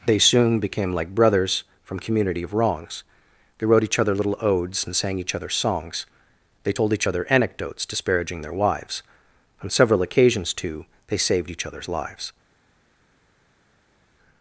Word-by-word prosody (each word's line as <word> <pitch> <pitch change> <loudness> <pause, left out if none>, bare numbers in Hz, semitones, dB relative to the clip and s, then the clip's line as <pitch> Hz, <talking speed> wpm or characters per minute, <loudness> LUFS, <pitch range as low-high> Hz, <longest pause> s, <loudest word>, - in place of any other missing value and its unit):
They 110 -3 +3
soon 115 +2 +6
became 100 -2 -3
like 85 +2 -4
brothers 100 -5 +4 0.2
from 95 0 -9
community 100 -5 -1
of 85 +4 -9
wrongs; 105 -7 -1 0.6
They 110 - -2
wrote 110 0 +6
each 110 - 0
other 105 -3 +2
little 100 0 -1
odes 95 -3 0
and 90 - -8
sang 95 0 0
each 90 - -3
other - - -7
songs; - - -2 0.6
They 100 - -1
told 105 +1 0
each 105 - +1
other 90 -1 -2
anecdotes 125 -6 +1
disparaging 85 -2 -2
their 75 - -10
wives; 100 +3 -1 0.6
On - - -8
several 90 - +5
occasions, 110 - +3
too, 75 -1 -8 0.2
they - - -3
saved 90 -1 +1
each 85 - -6
other's - - -11
lives. - - -6
100 Hz, 155 wpm, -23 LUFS, 90-110 Hz, 0.6 s, soon